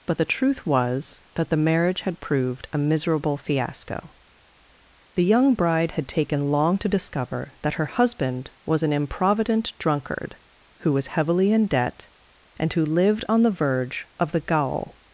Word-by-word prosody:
But 170 -2 -2
the 160 - +2
truth 265 - 0
was 130 -1 0
that 165 - -2
the 160 - +2
marriage 165 +4 +2
had 180 -3 -5
proved 130 -3 -2
a 150 - -3
miserable 150 0 +1
fiasco. 140 -4 -4 1.0
The 180 - +3
young 245 +7 +5
bride 165 -4 +1
had 155 -5 -4
taken 145 -2 -1
long 155 +6 +3
to 210 - -2
discover 145 -8 -1
that 150 0 -1
her 155 -2 -2
husband 140 - 0
was 160 +1 +1
an 150 -2 +2
improvident 210 - 0
drunkard, 150 -4 -3 0.4
who 155 - +1
was 135 0 +1
heavily 175 +5 +2
in 220 -1 +4
debt 125 -7 -2 0.5
and 160 +1 -1
who 165 -3 +1
lived 195 +9 +2
on 225 +1 +4
the 235 -1 +5
verge 135 -6 -2
of 175 -3 0
the 165 - +1
gaol. 150 -4 -2
160 Hz, 165 wpm, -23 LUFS, 145-185 Hz, 1.0 s, young